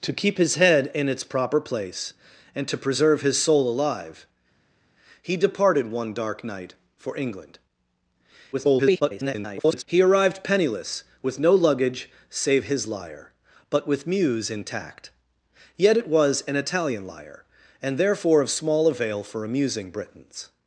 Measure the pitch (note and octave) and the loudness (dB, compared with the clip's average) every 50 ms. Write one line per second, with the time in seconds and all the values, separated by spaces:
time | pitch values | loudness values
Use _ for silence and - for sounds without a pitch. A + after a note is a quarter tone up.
0 | - - C3+ - - G3+ G3 - F3 D3+ - D#3 F3+ F#3 E3 C#3+ C3 C#3+ - D3+ | -4 -6 -4 0 0 0 2 2 0 0 2 4 4 6 6 4 2 0 -4 -2
1 | C#3+ C#3 C3 C3 - _ - C3 B2+ B2+ - D3+ D3 - C3 A2 G2 F#2 F2+ - | -2 -2 -2 -4 -6 _ -2 -2 -2 2 0 -2 0 -2 -6 -6 -6 -8 -8 -10
2 | - - - _ _ - - _ _ _ _ C#3 C#3 - - - - C3+ C3 A#2 | -12 -12 -14 _ _ -20 -20 _ _ _ _ -8 -6 -6 -6 -4 -2 -4 0 2
3 | D3+ D#3 D3+ C#3 C#3+ C#3 B2+ - - D#3+ D#3 C#3+ C3 A#2+ A#2 B2+ C#3+ D3 B2 G2 | 4 4 4 4 2 0 0 2 2 4 4 4 4 2 0 -2 -2 -2 -4 -6
4 | E2+ D#2+ D#2 - - _ _ _ _ _ _ _ _ _ _ _ _ _ _ _ | -10 -14 -18 -20 -20 _ _ _ _ _ _ _ _ _ _ _ _ _ _ _
5 | _ - - _ _ - F#3 E3+ F3 - - - G3+ F#3+ E3+ D3 A#2+ G#2+ A2 A#2+ | _ -20 -20 _ _ -6 0 0 0 0 2 2 4 4 4 4 0 0 -4 -4
6 | A#2 A2 G#2 A#2+ A2+ G#2+ G2+ - - A2+ G2+ F#2+ F2+ F2 - _ _ _ _ _ | -4 -4 -4 -4 -4 -4 -6 -6 -8 -10 -10 -10 -12 -14 -16 _ _ _ _ _
7 | - C3 - D3+ C#3 B2 G#2 F2+ D2+ - - - _ _ _ _ _ _ _ _ | -10 -8 -6 -6 -6 -6 -6 -10 -14 -18 -20 -20 _ _ _ _ _ _ _ _
8 | _ _ _ _ _ _ _ - - - - C3+ - D3 C3+ B2+ C#3 C3+ B2+ - | _ _ _ _ _ _ _ -20 -16 -6 -6 0 2 4 4 6 6 4 4 4
9 | D3 C#3+ G2+ G2 B2+ C#3 C3+ G#2 G2+ G#2 G2+ F#2+ - D#3 D#3+ C#3 - - E3+ F3 | 2 -2 -2 -4 -6 -6 -4 -6 -8 -8 -8 0 0 0 0 0 -4 0 4 4
10 | F#3 F#3+ G3 G3 G3 F#3+ - - - - G3 G3 E3+ C3+ A2 F#2 E2 - - - | 6 6 6 4 4 2 0 -2 -2 0 2 2 2 0 -2 -4 -6 -8 -10 -10
11 | - _ _ _ - C3 B2+ C#3 D3 E3 G3 F#3+ E3 D#3 C#3 B2+ C3 B2+ B2+ - | -12 _ _ _ -6 -6 -2 2 4 4 6 6 6 4 4 2 0 -2 -2 -6
12 | - - _ - _ _ - - - D3 C#3 C3+ A2 F#2+ C#3+ B2+ G#2 G#2+ A2 G2 | -14 -16 _ -20 _ _ -10 -6 0 2 2 2 2 0 -4 -4 -4 -6 -8 -8
13 | F2+ E2 D2+ D2 - - _ _ _ _ _ _ _ _ - C#3+ - D3 C#3+ C#3 | -10 -14 -16 -16 -18 -20 _ _ _ _ _ _ _ _ -2 -2 0 0 -2 -2
14 | - D#3+ F#3 G3+ F3+ C#3+ A#2 A2+ G#2 G2+ A2 G#2 G2+ - A#2+ G#2+ E2 D2+ - - | -2 -4 -2 0 0 0 0 -2 -4 -6 -8 -8 -8 -8 -10 -10 -10 -12 -18 -20
15 | - - _ _ _ _ _ _ _ _ _ _ - _ _ - F3 G#3 A3 A#3 | -20 -20 _ _ _ _ _ _ _ _ _ _ -20 _ _ 2 4 4 4 4
16 | A3+ E3 D3+ D#3 D3+ C#3+ C3 - - - C#3+ C#3+ C#3+ - F3+ F#3 E3 D3 A#2+ G2+ | 0 2 2 4 4 4 2 -2 -4 -4 -4 -4 -4 -2 -4 -2 -2 -2 -4 -6
17 | F#2+ F#2 E2+ D#2 D2+ D2+ - - _ _ _ _ _ _ _ _ - C3+ C3+ C3+ | -8 -12 -14 -16 -18 -18 -20 -20 _ _ _ _ _ _ _ _ -6 -6 -2 0
18 | F#3 G3+ G3+ F#3+ - E3+ D#3+ D3+ C3+ - - - D#3 D#3 D#3 D#3 D#3+ E3 C#3 A#2 | 2 0 0 0 2 4 4 4 4 2 -4 -4 -2 0 0 2 2 2 2 0
19 | A#2 A2 G#2 G#2 G2+ - - A2 G#2+ G#2+ A#2+ C#3 C#3+ B2+ G#2+ A2 F#2+ F2+ D#2+ G#2 | -4 -4 -4 -6 -8 -8 -8 -8 -6 -4 -2 -2 -2 -2 -2 -6 -8 -8 -10 -10
20 | F2+ - _ - B1+ _ - - - _ _ _ _ | -10 -10 _ -20 -20 _ -18 -18 -18 _ _ _ _